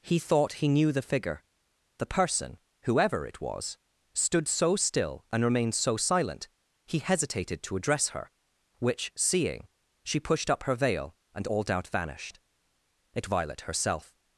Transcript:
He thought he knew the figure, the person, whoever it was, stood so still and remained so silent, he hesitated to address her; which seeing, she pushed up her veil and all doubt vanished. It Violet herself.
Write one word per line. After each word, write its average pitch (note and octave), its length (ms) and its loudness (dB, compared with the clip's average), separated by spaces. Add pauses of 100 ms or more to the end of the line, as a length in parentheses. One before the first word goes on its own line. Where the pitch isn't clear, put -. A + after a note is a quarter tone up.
He E3+ 180 2
thought D3 340 2
he - 140 0
knew D3+ 240 4
the C3+ 100 0
figure, F#2+ 420 -4 (560)
the - 80 -2
person, - 520 -2 (240)
whoever A#2+ 420 2
it - 160 -12
was, G#1 360 -8 (360)
stood - 340 2
so F3 300 2
still D#2 540 -2
and A#2 120 2
remained A#2+ 320 2
so A2+ 220 0
silent, D3+ 520 0 (380)
he D#3+ 120 -2
hesitated C3+ 640 -2
to F#2+ 140 -4
address C#3+ 320 0
her; - 220 -10 (480)
which - 380 -2
seeing, A2+ 500 0 (360)
she - 160 -2
pushed - 320 0
up - 140 0
her C3+ 100 2
veil F#2 400 0 (180)
and F#2+ 140 -6
all G#2 200 0
doubt F#2 240 0
vanished. - 520 -6 (760)
It - 140 -4
Violet F2 360 -2
herself. - 520 -4 (240)